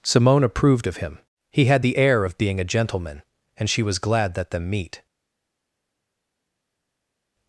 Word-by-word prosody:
Simone 130 +2 +5
approved 125 0 +2
of 95 - -6
him. - - -10 0.3
He 145 - +3
had 135 0 +3
the 125 +1 0
air 135 -6 +4
of 95 -2 -6
being 100 -4 -2
a - - -2
gentleman, 90 -7 -4 0.3
and 105 -1 -3
she 115 - +1
was 100 -4 -2
glad 105 -3 -1
that 95 -1 -7
them 85 0 -6
meet. 100 -4 -7
105 Hz, 150 wpm, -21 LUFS, 95-125 Hz, 0.3 s, Simone